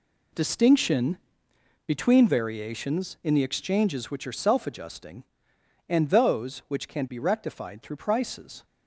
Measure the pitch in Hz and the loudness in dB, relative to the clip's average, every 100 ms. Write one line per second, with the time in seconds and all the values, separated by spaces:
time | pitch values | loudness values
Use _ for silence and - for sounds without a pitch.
0 | _ _ _ - 156 - 240 277 - 139 | _ _ _ -6 -6 4 6 6 4 0
1 | 127 180 _ _ _ _ _ _ - 151 | 0 -4 _ _ _ _ _ _ -6 -2
2 | - 254 226 127 113 110 107 113 139 165 | 4 6 6 4 -2 -6 -8 -6 -4 -4
3 | 185 - 156 151 131 - - 196 208 139 | -4 -6 0 2 0 -4 -2 0 0 -2
4 | 117 139 135 - 202 254 - 113 82 - | -6 -8 -8 -2 0 0 -2 -10 -14 -14
5 | 80 92 - _ _ _ _ _ - 170 | -16 -18 -20 _ _ _ _ _ -2 0
6 | 147 196 247 123 127 - _ 139 - - | 4 4 4 0 -6 -12 _ -6 -6 -8
7 | 127 123 147 220 - - 92 107 - 151 | -8 -4 -4 -4 -6 -10 -12 -12 -12 -8
8 | - 226 254 - 82 - _ _ | -2 -2 -2 -10 -16 -20 _ _